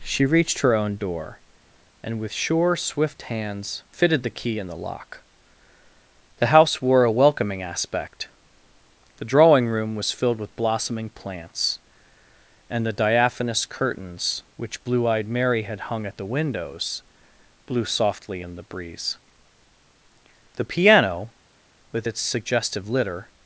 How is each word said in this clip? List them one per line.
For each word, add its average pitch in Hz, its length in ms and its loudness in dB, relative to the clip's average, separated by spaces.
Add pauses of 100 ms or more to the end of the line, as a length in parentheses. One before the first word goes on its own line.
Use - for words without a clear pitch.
She - 240 0
reached 165 360 2
her 123 140 6
own 104 220 0
door, 85 420 -6 (640)
and 113 160 -6
with 107 140 -6
sure, 170 420 2
swift - 480 -2
hands, 104 640 -6
fitted 160 360 2
the 120 80 -4
key 113 280 -4
in 95 80 -6
the 82 80 -8
lock. 87 460 -10 (1160)
The 120 80 2
house 156 340 6
wore 127 220 6
a 117 80 4
welcoming 113 500 2
aspect. 90 640 -6 (920)
The 131 60 -6
drawing 135 420 8
room 110 280 -2
was 104 160 -4
filled 120 280 0
with 104 160 -10
blossoming 110 580 -2
plants, - 640 -8 (920)
and 117 160 -2
the 113 80 0
diaphanous 117 720 2
curtains - 760 -6 (140)
which - 260 -10
Blue 123 240 0
eyed 110 220 0
Mary 120 340 0
had 107 180 -8
hung 110 240 -6
at 98 120 -10
the 98 80 -8
windows 104 800 -4 (640)
blew 120 180 0
softly 98 560 -2
in 87 160 -10
the 87 80 -12
breeze. 87 540 -10 (1400)
The 120 100 -2
piano, 117 640 4 (640)
with 117 160 -2
its 113 160 -4
suggestive 107 680 -2
litter 104 420 -2 (160)